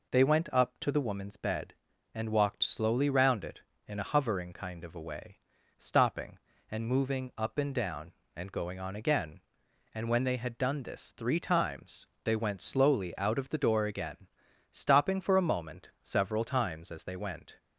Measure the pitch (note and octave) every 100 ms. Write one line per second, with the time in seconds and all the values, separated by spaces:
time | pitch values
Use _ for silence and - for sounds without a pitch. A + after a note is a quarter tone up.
0 | _ B2+ C3+ D#3 E3+ B2+ B2+ _ - C#3+
1 | B2 G2+ G2 - G#2 E2+ - - _ _
2 | _ A2+ A2+ G#2+ G#2 _ - - A2 A#2+
3 | C#3+ C3+ C3+ A#2 E2 - _ _ - G#2
4 | F#2+ D3 B2+ F#2+ F2+ - F#2 F2 E2 E2+
5 | D#2+ D2+ - - _ _ _ _ - C#3+
6 | B2 - C2 F#2+ _ _ _ A2 A2+ C3
7 | C3 C3 B2+ - A2 - C#3+ B2+ G2 D2+
8 | F2 _ _ - F#2+ F#2+ F2 F#2 F#2 G2+
9 | B2 C#3 D#2 - _ _ _ _ _ A2
10 | A#2 A#2+ C3 B2+ A#2+ A#2 C3 D3 B2 -
11 | - - A#2 E3 - E3+ F2+ C#2+ - -
12 | - _ - A2 A2 G2 - C3 C#3 B2
13 | F2+ E2+ G2+ A#2+ C3 D3 B2+ A2 G#2 G2+
14 | E2+ - - _ _ _ _ - - C#3+
15 | D#3+ F#3+ F#3+ F#3+ F3 F#2+ D#2+ E2 - _
16 | - G#2+ G2 G#2+ A2+ C3 G2+ D#2+ E2 D#2+
17 | - F#2 G2+ D#2 - - _